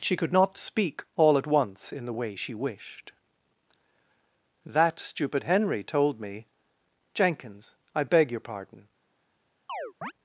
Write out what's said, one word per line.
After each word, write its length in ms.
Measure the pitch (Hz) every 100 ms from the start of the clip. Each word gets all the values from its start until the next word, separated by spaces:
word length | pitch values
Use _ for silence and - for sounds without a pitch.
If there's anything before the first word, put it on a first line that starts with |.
She 160 | - 175
could 160 | 135
not 240 | 185 190 -
speak 460 | - - 185 - -
all 220 | - 156 143
at 80 |
once 480 | 151 147 113 95 -
in 140 | 143 120
the 100 | 113
way 180 | 113
she 200 | 98 -
wished. 560 | 110 131 98 - - - _ _ _ _ _ _ _ _ _ _ _ _ _ _ _
"That 320 | - 127 165 -
stupid 460 | - - 139 143
Henry 400 | - 190 208 117
told 360 | 98 147 147 113
me 280 | 104 101 113 _ _ _ _ _ _
'Jenkins!' 640 | - 185 156 120 101 - _ _
I 100 | 156
beg 280 | 139 165 143
your 80 | 117
pardon. 480 | - 104 95 107 104 _ _ _ _ _ _ _ - 880 508 _ - -